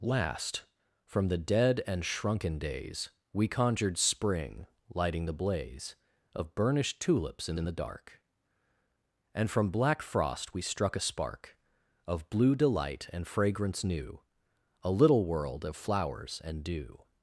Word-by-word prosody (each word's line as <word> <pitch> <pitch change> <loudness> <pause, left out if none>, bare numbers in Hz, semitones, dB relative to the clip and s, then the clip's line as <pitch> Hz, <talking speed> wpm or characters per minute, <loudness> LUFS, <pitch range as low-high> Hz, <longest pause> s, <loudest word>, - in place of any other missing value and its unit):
Last, - - 0 0.4
from 100 -1 +1
the 90 -1 +1
dead 115 +10 +4
and 95 -4 -3
shrunken 95 -3 -1
days 75 0 -5 0.2
We 105 +3 +3
conjured 110 -8 +1
spring, 90 -9 +2 0.3
lighting 85 -1 -1
the 80 - -3
blaze 95 +3 -4 0.4
Of 80 0 -6
burnished 130 +5 +2
tulips - - +1
in 80 - -3
in 85 0 -2
the 85 - -2
dark; - - -9 1.1
And 110 +1 0
from 110 -5 +3
black 130 - +3
frost - - -2
we - - -4
struck - - 0
a - - -2
spark - - -4 0.5
Of 85 -2 -4
blue 125 +6 +6
delight 125 - +1
and 85 0 -6
fragrance 100 -2 0
new, 85 -8 -4 0.6
A 90 - -1
little 120 - +7
world 75 -4 -3
of - - -6
flowers - - -3
and 80 -2 -7
dew. 80 -3 -7
95 Hz, 145 wpm, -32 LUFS, 85-110 Hz, 1.1 s, little